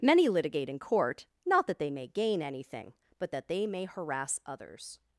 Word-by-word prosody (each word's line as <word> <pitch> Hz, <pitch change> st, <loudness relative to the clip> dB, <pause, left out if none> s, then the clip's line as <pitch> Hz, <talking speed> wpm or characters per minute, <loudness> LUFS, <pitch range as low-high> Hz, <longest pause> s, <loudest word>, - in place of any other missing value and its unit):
(Many 310 Hz, +2 st, +9 dB
litigate 155 Hz, -7 st, +1 dB
in 135 Hz, +1 st, -7 dB
court, -, -, +1 dB, 0.2 s
not 375 Hz, 0 st, +6 dB
that 185 Hz, -, -2 dB
they 150 Hz, -1 st, -2 dB
may 135 Hz, -3 st, -7 dB
gain 210 Hz, -, +1 dB
anything, 135 Hz, -2 st, -9 dB, 0.2 s
but 180 Hz, -, -5 dB
that 135 Hz, -2 st, -6 dB
they 195 Hz, +6 st, 0 dB
may 190 Hz, -3 st, -4 dB
harass 150 Hz, -8 st, -3 dB
others.) -, -, -12 dB
165 Hz, 185 wpm, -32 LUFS, 140-210 Hz, 0.2 s, Many